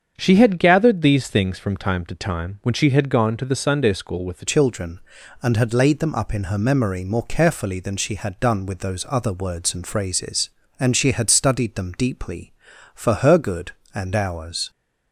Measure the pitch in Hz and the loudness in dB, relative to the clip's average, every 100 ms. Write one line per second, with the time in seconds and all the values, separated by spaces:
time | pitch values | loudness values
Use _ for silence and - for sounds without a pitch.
0 | _ - - 190 247 175 175 185 240 190 | _ -4 4 6 6 6 6 6 6 4
1 | 151 139 - 110 95 92 101 95 101 92 | 4 4 2 2 2 -2 -4 -4 -2 -2
2 | 85 90 104 85 85 101 - 113 151 135 | -4 -8 -4 -4 -6 -4 -4 2 2 2
3 | 143 127 110 113 131 135 - 143 123 - | 2 0 0 -2 -4 -2 -2 2 2 0
4 | - 90 90 87 - 156 135 - 85 87 | -6 -8 -8 -8 -2 2 2 0 -10 -12
5 | - - - - 123 113 120 120 139 147 | -20 -20 -20 -6 0 2 2 2 2 2
6 | 160 117 104 104 90 101 113 139 107 92 | -2 -4 -4 -4 -4 -2 0 2 0 -4
7 | 92 113 - - 165 - 104 92 98 98 | -4 -4 -2 0 0 0 -6 -6 -6 -6
8 | - 104 107 92 120 104 95 92 98 92 | -6 -6 -8 -2 -2 0 -4 -6 -6 -6
9 | - 135 117 92 95 85 - 90 87 110 | -4 -4 -4 -4 -6 -4 -6 -6 -6 -4
10 | 95 90 - - - _ _ _ 127 120 | -4 -6 -6 -6 -8 _ _ _ 0 2
11 | 139 120 110 - 139 127 113 - 90 90 | 0 0 2 2 2 0 -4 -6 -8 -4
12 | 127 - - 85 - _ - - - - | -4 -4 -10 -10 -14 _ -20 -20 -20 -4
13 | - 104 139 175 - 85 - - _ 104 | -2 2 4 4 2 -8 -10 -18 _ -8
14 | 92 104 95 85 80 82 - _ _ _ | -2 -2 -2 -6 -10 -8 -10 _ _ _
15 | _ | _